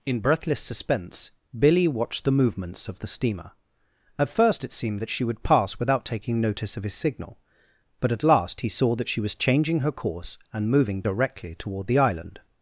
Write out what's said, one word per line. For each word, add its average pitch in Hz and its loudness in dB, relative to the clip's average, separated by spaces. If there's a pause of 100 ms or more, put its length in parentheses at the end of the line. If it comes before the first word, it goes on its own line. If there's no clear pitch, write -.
In 127 -4
breathless 147 0
suspense - 0 (280)
Billy 170 4
watched 117 -2
the 135 2
movements 107 0
of 92 -12
the - -6
steamer. 101 -2 (680)
At 143 0
first - 2
it 123 -4
seemed 107 0
that 110 -6
she - -2
would 113 -4
pass 120 2
without 127 0
taking 117 -2
notice 110 0
of 98 -8
his 104 2
signal, - 0 (640)
but 117 0
at 113 -2
last 101 2
he 113 -2
saw 120 2
that 113 -4
she - -2
was 104 0
changing 147 2
her 143 0
course - -2 (120)
and 110 -2
moving 101 2
directly 98 -4
toward 98 -8
the 123 2
island. 95 -2 (240)